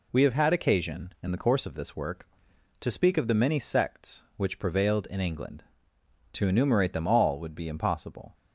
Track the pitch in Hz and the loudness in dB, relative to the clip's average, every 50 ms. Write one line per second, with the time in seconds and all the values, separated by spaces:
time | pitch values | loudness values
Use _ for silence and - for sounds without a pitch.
0 | _ _ - 127 139 135 113 147 151 156 175 170 - 143 107 90 85 85 80 82 | _ _ 2 4 4 4 4 4 4 4 2 2 2 2 2 2 2 -2 -6 -8
1 | 82 90 - _ - 85 90 - - 120 131 127 - 87 67 65 71 - - 78 | -10 -12 -12 _ -4 -4 -4 0 2 2 2 2 0 -6 -8 -8 -8 -8 -6 -6
2 | 71 80 90 - - _ _ _ _ _ _ _ _ _ _ _ - 123 - - | -6 -6 -6 -8 -14 _ _ _ _ _ _ _ _ _ _ _ -4 -4 0 2
3 | - 180 185 165 123 113 113 107 117 143 160 147 - - - 127 95 - _ _ | 2 2 2 2 0 2 2 2 2 2 0 -2 -4 0 0 0 0 0 _ _
4 | - - - - _ _ _ - 98 95 - _ - 92 80 95 98 104 107 107 | -12 -10 -10 -10 _ _ _ -4 -4 -4 -4 _ -4 0 0 2 2 2 2 0
5 | 92 - 90 98 92 87 82 76 67 - - - - _ _ _ _ _ _ _ | -2 -4 -4 -2 -2 -2 -2 -4 -8 -10 -10 -16 -18 _ _ _ _ _ _ _
6 | _ _ _ _ _ _ - - 104 95 92 110 139 143 120 104 95 90 - 82 | _ _ _ _ _ _ -4 0 2 2 4 4 4 4 4 4 2 2 0 -2
7 | 80 90 110 120 101 78 71 71 82 80 78 87 85 80 76 - - 101 85 82 | 0 2 2 4 4 2 0 -2 -6 -8 -6 -6 -6 -6 -4 -2 0 -2 -2 -2
8 | - 80 71 - - - - _ _ _ | -6 -12 -14 -14 -16 -18 -20 _ _ _